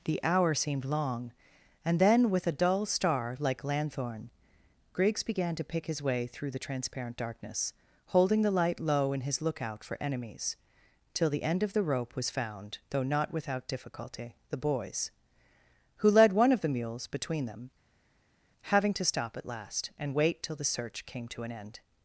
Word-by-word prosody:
The 155 - 0
hour 170 -1 +4
seemed 140 -2 0
long, 130 -5 -2 0.5
and 170 0 +2
then 225 +5 +7
with 185 -2 0
a - - +4
dull 185 +6 +2
star 140 - +1
like 135 -1 -1
lanthorn 135 -6 -3 0.6
Griggs 205 +4 +3
began 185 -7 -2
to 160 - -4
pick 165 0 -5
his 155 -3 -4
way 125 -4 0
through 135 +4 -7
the 130 - -6
transparent 130 -3 -5
darkness, 115 -1 -4 0.3
holding 190 +4 +5
the 210 -1 +3
light 175 -2 +2
low 145 -4 +2
in 135 - -3
his 135 +1 -1
lookout 115 -9 -4
for - - -7
enemies, 125 -6 -3 0.6
till 165 -2 +2
the 145 0 -2
end 170 +5 +1
of 210 -2 0
the 210 - +3
rope 125 -7 -2
was 125 -2 -1
found, 105 -5 -5
though 135 -1 0
not 145 +4 0
without 135 -5 -4
difficulty, 120 -2 -9
the 150 - -4
boys, 130 -9 -2 0.9
who 210 - +6
led 220 0 +10
one 235 +7 +7
of 230 - 0
the 160 - +1
mules 120 -2 -4
between 145 +1 -3
them, 120 +2 -9 0.9
having 205 0 +4
to 185 - -3
stop 115 -8 +1
at - - -9
last 115 -5 -5
and 145 -3 -4
wait 160 +3 +2
till 155 - -5
the 145 - -8
search 120 -4 -2
came 120 -2 -9
to 120 - -8
an 115 0 -6
end. 105 0 -12
145 Hz, 180 wpm, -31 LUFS, 125-170 Hz, 0.9 s, led